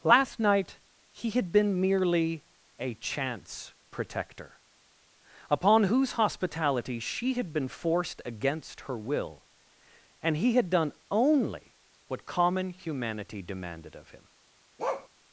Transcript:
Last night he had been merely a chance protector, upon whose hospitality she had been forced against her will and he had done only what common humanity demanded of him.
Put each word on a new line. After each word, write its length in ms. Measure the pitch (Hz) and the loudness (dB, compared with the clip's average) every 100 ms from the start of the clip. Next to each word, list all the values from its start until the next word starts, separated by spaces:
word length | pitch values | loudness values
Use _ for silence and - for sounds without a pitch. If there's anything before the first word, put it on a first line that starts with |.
Last 360 | - 247 269 - | 8 6 6 0
night 400 | 214 202 - - _ _ _ | 2 2 0 -12 _ _ _
he 200 | - 233 | -8 -2
had 200 | 220 180 | 0 2
been 280 | 208 208 180 | 2 4 2
merely 680 | 185 190 180 175 165 160 _ _ _ - | 2 2 4 2 0 -4 _ _ _ -8
a 160 | 123 | -8
chance 800 | 113 - - 131 113 85 - - - _ | -6 -6 -4 -4 -4 -10 -14 -14 -20 _
protector, 720 | - 110 101 95 - 71 - _ _ _ _ _ _ - - - | -8 -4 -4 -6 -12 -16 -18 _ _ _ _ _ _ -20 -20 -4
upon 380 | 147 185 220 | 2 6 6
whose 300 | 190 254 269 | 6 2 2
hospitality 880 | - 208 - 180 160 151 131 117 120 | 2 0 0 -6 0 0 0 -2 -6
she 340 | - - 247 | -6 -4 -2
had 180 | 247 175 | -2 -2
been 160 | 147 131 | -2 -4
forced 540 | - 170 175 170 - | -4 -2 0 -2 -8
against 580 | 123 110 135 156 - - | -10 -2 -2 -2 -10 -14
her 160 | - 120 | -8 -6
will 480 | 107 139 85 73 _ _ _ _ - - _ _ | -2 -2 -4 -10 _ _ _ _ -20 -20 _ _
and 140 | 160 156 | -2 0
he 200 | 240 240 | 2 2
had 140 | 185 | 2
done 220 | 175 156 - _ | 2 0 -4 _
only 680 | 202 269 302 156 82 - _ _ _ _ | 2 4 4 2 -4 -12 _ _ _ _
what 180 | 127 - | -8 -4
common 460 | - 175 185 185 | 0 2 2 -4
humanity 720 | 175 165 143 117 107 101 104 | -6 -6 -4 -2 -4 -6 -8
demanded 540 | 90 95 90 82 80 73 | -8 -6 -6 -8 -12 -16
of 140 | 76 | -18
him. 200 | - - _ _ _ _ - - 554 - _ _ | -20 -20 _ _ _ _ -6 -6 -6 -10 _ _